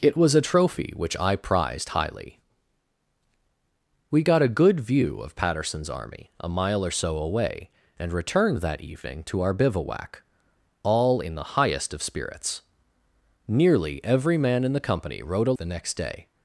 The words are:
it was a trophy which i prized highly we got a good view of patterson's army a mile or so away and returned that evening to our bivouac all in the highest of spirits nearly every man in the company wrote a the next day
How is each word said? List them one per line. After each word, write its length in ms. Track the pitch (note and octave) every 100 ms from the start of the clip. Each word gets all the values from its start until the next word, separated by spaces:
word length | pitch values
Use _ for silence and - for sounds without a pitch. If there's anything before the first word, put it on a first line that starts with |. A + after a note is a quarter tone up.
it 160 | C#3+ D#3
was 160 | D#3+
a 80 | D3
trophy 500 | B2+ F3+ F3+ - -
which 200 | - E2 -
i 160 | F#2+
prized 540 | G2 - F#2 C2+ A#1+ -
highly 500 | - D#2 - - _ _ _ _ _ _ _ _ _ _ _ _ _ _ _ _ _ _
we 140 | D3+
got 180 | D#3+ E3
a 60 | C3+
good 320 | A2 F3+ F3
view 400 | A2+ C3+ E2 G#1
of 160 | A#1+
patterson's 560 | - F2 E2 - F#2 D2+
army 400 | B1+ A1 - - _
a 100 | F2
mile 340 | F2 F#2 G#2
or 60 | F2+
so 260 | - F2 D#2
away 520 | D#2+ G#2+ G#2+ G1+ - _ _ _
and 120 | E2+
returned 500 | F2 - F#3 G#3+ A2
that 200 | E2 D2+
evening 420 | D#2+ E2+ B1 C#2+
to 160 | - G2
our 120 | F#2
bivouac 720 | G2 C3+ F#2+ C2+ A#1 - - _ _ _ _ _ _
all 400 | G2+ A2+ B2+ B2+
in 140 | E2
the 180 | D#2 -
highest 400 | - C3+ C#2 -
of 80 | D#2
spirits 640 | - D2+ - - - - _ _ _ _ _ _ _ _ -
nearly 560 | A2 F3+ C3 D#2 C#2+
every 360 | - C3 D3 E3+
man 240 | C3 B2
in 100 | B2+
the 60 | C#3
company 420 | - F2+ - G#1
wrote 260 | D2 F#2+ A#2+
a 60 |
the 120 | B2+ E2+
next 280 | E2+ - -
day 300 | D2+ G1+ - _